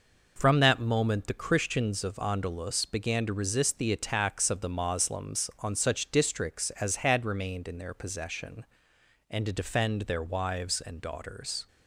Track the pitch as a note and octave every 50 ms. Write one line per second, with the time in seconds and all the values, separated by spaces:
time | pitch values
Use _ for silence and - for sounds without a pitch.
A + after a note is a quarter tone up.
0 | _ _ _ _ _ _ _ - - F3 D3 D3 C#3 C3 B2+ - A#2 A2+ A#2 A2+
1 | A2+ A2+ G#2+ G#2 - - - - - - E3 D#3 - - - C3 A#2+ G#2+ G2+ -
2 | - F#2+ F#2 - A2 G#2 G2+ G2 F#2 F#2 E2+ E2+ E2+ G2 - - - - - G#2+
3 | G2+ A#2 A2+ A#2 A2+ G#2+ G2+ G2+ G2+ F#2 G#2 B2+ C#3+ - - - C3+ G#2+ G2+ -
4 | - - - G#2+ G#2 G2 - - - - G2+ F2+ - F2 F2+ F2 F2 F2 F2+ F2+
5 | - - G#2 G2 G2+ G2+ G#2 - - - - - - G#2 G#2 - - C3 A#2 -
6 | - _ - C#3+ D3 - - - F#2+ D#2+ _ - - - - - G#2 G2+ G2+ -
7 | - C#3 B2+ B2 A#2 A2 G2+ G2 F#2 F#2 F#2 F2+ F2+ F2+ F2 F2 F#2 F2+ F2 _
8 | - F#2 F#2+ F2+ E2 E2+ - - - - F#2 A2+ - _ _ _ _ _ _ _
9 | _ _ _ _ _ _ - A2 G#2+ G#2 F#2+ F#2+ F#2 - - A#2+ A2+ A2 G#2+ G2+
10 | G2+ - F2 E2 D#2+ E2+ F#2 F#2+ F#2 F#2 F#2 F2+ F2+ F#2 - - - - F2 F#2
11 | - E2 - E2 - - - - - - - - - _ _ _ _